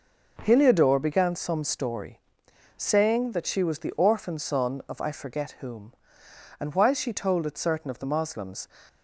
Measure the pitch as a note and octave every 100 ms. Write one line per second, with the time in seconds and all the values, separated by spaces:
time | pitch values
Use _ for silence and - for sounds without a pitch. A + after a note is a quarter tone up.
0 | _ _ _ - - B3 C#4+ F#3 C3+ C3+
1 | D3+ F#3+ F3+ F3 - D#3 D3 - B2+ A2+
2 | D#2+ - _ _ _ _ _ _ - G3+
3 | G#3+ A#3 B3 G3 - G3 F3 D3+ - -
4 | F#3+ A3 - D#3+ - C#3 B2 C3+ - -
5 | - - C3+ D3 C#3+ - B2+ A#2 G#2 _
6 | _ _ - - - - D3 D#3+ A3 C#4
7 | - G#3 F#3+ F3+ D#3 - E3+ D#3+ C#3 A#2+
8 | C3+ D3+ D#3+ - F#2+ F#2+ - - - _